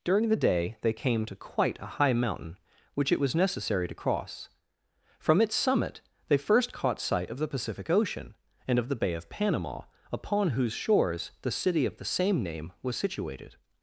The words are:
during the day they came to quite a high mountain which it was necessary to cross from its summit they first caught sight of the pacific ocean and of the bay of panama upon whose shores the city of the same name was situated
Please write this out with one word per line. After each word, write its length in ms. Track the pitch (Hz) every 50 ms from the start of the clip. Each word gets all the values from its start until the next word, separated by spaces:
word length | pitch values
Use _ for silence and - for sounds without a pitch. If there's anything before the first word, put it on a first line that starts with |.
| _
during 260 | 175 185 208 226 220
the 60 | 214
day 420 | 151 135 107 92 85 85 90 110 _
they 120 | - 113 110
came 320 | - - 135 117 110 110
to 100 | - -
quite 440 | - - - - - 180 127 - -
a 60 | - 101 -
high 160 | - 143 139 120
mountain 440 | 117 123 110 80 - - 82 85 _ _ _ _ _ _ _ _
which 160 | - - -
it 80 | 180 -
was 160 | 143 127 120
necessary 520 | 160 185 185 - - - - 107 92 90
to 80 | 87 -
cross 540 | - - 135 107 - 90 - - - - - _ _ _ _ _ _ _ _ _ _ _ _ _ _
from 220 | - - 160 180
its 140 | 226 226 -
summit 480 | - - 262 269 190 104 - - - _ _ _ _ _ _
they 80 | 143
first 340 | 139 - - 208 240 226 -
caught 300 | - - - 131 110 -
sight 300 | - - 104 90 92 -
of 80 | 127 131
the 100 | 151 143
pacific 420 | - 98 - - 98 - 95 -
ocean 460 | 170 208 226 - - - 69 62 - _ _ _ _ _ _ -
and 100 | 123 120
of 100 | 117 127
the 80 | 135
bay 180 | 107 104 92 85
of 140 | 82 - -
panama 540 | - - 208 214 160 104 85 71 58 57 - _ _ _ _ -
upon 380 | - 120 - - 202 208 202 170
whose 220 | 117 127 127 113
shores 600 | - - - - 214 180 113 90 82 85 - - - _
the 80 | - 127
city 340 | - - - 185 170 160 131
of 120 | 104 -
the 80 | - -
same 380 | - - - 185 202 202 143
name 300 | 101 87 80 80 78 90 - _
was 140 | - 127 120
situated 600 | - - 185 - - 90 78 69 62 55 52 - _ _ _ _ _